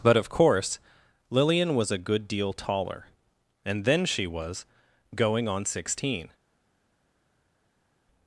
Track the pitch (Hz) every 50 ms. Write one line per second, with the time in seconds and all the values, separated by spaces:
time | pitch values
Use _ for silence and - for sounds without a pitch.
0 | - 117 113 113 98 - - - 170 151 107 92 - - - - _ - - _
1 | _ _ _ _ _ _ 120 127 143 156 170 175 175 175 151 120 107 - 107 92
2 | 90 107 107 107 107 101 107 101 101 98 95 - - - 101 98 92 92 - -
3 | - - _ _ _ _ _ _ _ _ _ _ _ 101 101 104 98 120 147 175
4 | 185 - - - 98 87 82 82 80 82 90 - - _ _ _ _ _ _ _
5 | _ _ - 107 117 107 110 117 120 110 95 98 101 - - 95 85 - - -
6 | - 139 123 85 80 - - _ _ _ _ _ _ _ _ _ _ _ _ _
7 | _ _ _ _ _ _ _ _ _ _ _ _ _ _ _ _ _ _ _ _
8 | _ _ _ _ _